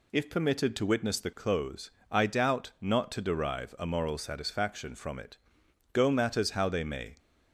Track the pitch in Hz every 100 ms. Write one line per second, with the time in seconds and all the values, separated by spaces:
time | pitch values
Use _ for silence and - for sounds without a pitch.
0 | _ 147 147 170 156 139 135 - 101 113
1 | 107 95 92 - 110 90 67 67 - _
2 | _ 104 107 120 127 127 - _ 95 117
3 | - - 95 80 73 64 64 - 87 85
4 | 80 76 - 71 73 - 104 - 71 62
5 | - 65 53 - _ _ _ _ _ 123
6 | 135 131 117 120 104 98 95 87 78 67
7 | 57 - _ _ _